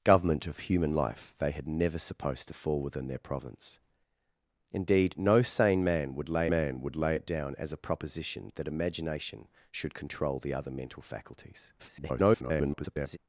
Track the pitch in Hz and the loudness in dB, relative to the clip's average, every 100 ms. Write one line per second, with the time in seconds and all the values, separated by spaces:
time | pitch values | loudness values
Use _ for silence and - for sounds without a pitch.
0 | - 95 87 78 85 - - 90 78 78 | 8 8 8 0 -2 -10 0 2 4 2
1 | 60 55 - _ 73 73 69 80 85 80 | 0 -4 -18 _ -4 -2 -4 0 0 0
2 | - - 73 65 - - 78 73 69 69 | -6 -6 -6 -6 -10 -6 -2 -2 -2 -6
3 | 65 65 - 69 65 - - - _ _ | -6 -8 -6 -8 -8 -14 -14 -16 _ _
4 | _ _ _ _ _ _ _ 98 92 95 | _ _ _ _ _ _ _ -6 4 6
5 | 92 - 98 113 120 - 107 95 90 82 | 4 2 6 6 4 4 4 6 4 2
6 | 69 67 73 82 82 82 76 65 67 76 | -2 -6 -2 0 2 2 0 -2 -6 -2
7 | 78 80 - 80 69 71 76 76 - 85 | 0 0 -2 -4 -4 -6 -8 -10 -6 -6
8 | 76 80 80 - 50 - 73 78 87 82 | -4 -8 -8 -8 -12 -10 -6 -2 -4 -2
9 | 80 78 - 53 - _ _ - 73 - | -4 -4 -8 -12 -20 _ _ -8 -8 -8
10 | 73 - 76 67 69 67 69 65 64 - | -12 -4 -2 -2 -4 -6 -6 -8 -10 -12
11 | - 58 - - - - - _ - - | -12 -14 -12 -20 -18 -20 -20 _ -20 -14
12 | 69 65 98 113 64 78 71 71 73 - | -6 4 6 4 2 2 2 0 -6 -4
13 | 69 - | -6 -8